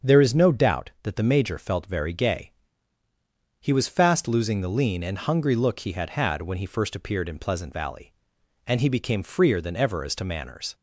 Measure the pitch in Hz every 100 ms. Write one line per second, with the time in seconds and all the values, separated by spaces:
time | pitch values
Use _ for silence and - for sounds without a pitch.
0 | 127 139 131 139 180 127 127 69 - _
1 | 107 - 113 143 120 78 - 90 85 87
2 | 78 87 120 92 - _ _ _ _ _
3 | _ _ _ _ _ _ - 135 - -
4 | 175 170 - 117 110 104 90 110 127 90
5 | 87 101 - 165 147 117 127 - 104 90
6 | 82 - 117 76 85 92 98 - 104 92
7 | - 101 85 76 - 87 80 82 71 -
8 | - _ _ _ _ _ - 120 139 127
9 | - 107 90 - 175 92 85 87 131 90
10 | 71 - 92 80 62 60 - -